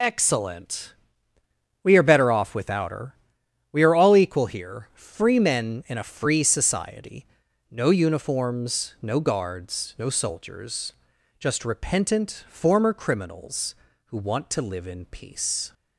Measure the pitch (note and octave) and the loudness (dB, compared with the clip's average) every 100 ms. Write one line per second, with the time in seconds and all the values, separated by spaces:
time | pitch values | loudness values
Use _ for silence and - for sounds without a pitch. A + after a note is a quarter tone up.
0 | A#3 - - B2+ G2 F2 - - - _ | -2 0 0 0 -2 -10 -12 -14 -14 _
1 | _ _ _ _ _ _ _ _ F#3+ F#3+ | _ _ _ _ _ _ _ _ 6 6
2 | D3+ D3 B2 A2 G2+ A2+ G#2+ G2+ F2 G2 | 8 6 6 2 0 -4 -4 -4 -4 -8
3 | C3 _ _ _ _ _ _ D3 D#3+ E3 | -14 _ _ _ _ _ _ 4 4 6
4 | F#3+ G3+ F#3 C#3+ A#2+ G#2 F2+ G#2+ - _ | 8 8 6 0 -2 -6 -10 -14 -16 _
5 | - - A3 B3 F#3 B2+ A2+ A2+ - A#2 | -20 0 4 6 4 2 -2 -8 -8 -8
6 | - - D3+ D#3 C#3+ D3 - F#2+ F2 - | -8 -4 0 2 2 2 0 -2 -8 -16
7 | - B2+ _ _ _ _ _ A#2 C3 F#3 | -16 -18 _ _ _ _ _ -2 2 4
8 | D#3+ D3+ - C3 B2 B2 A#2+ - - _ | 2 0 -2 -4 -2 -4 -6 -6 -8 _
9 | A2 C3 D3 G2+ F2+ F2+ F#2 - - - | -4 -2 0 -2 -4 -10 -10 -10 -10 -8
10 | A#2+ - G#2 E2 - F#2 A2 - - _ | -4 -4 -6 -8 -14 -16 -12 -10 -12 _
11 | _ _ _ _ C#3+ - A#2+ G#2+ - F#3 | _ _ _ _ -6 -4 -6 -6 -2 -2
12 | G3 A3 G#3 - - - E3 G3+ A3 G#3+ | 0 -2 -2 -10 -20 -2 2 4 2 -2
13 | - A2+ F2 E2+ - - - - _ _ | -4 -4 -6 -14 -12 -8 -10 -12 _ _
14 | _ A2+ G2 A#2+ - - A#2 F#2 F#2 F2+ | _ -8 -4 -6 -4 -6 -4 -8 -8 -12
15 | F2+ - G2 - - - - _ _ | -14 -18 -16 -8 -6 -6 -8 _ _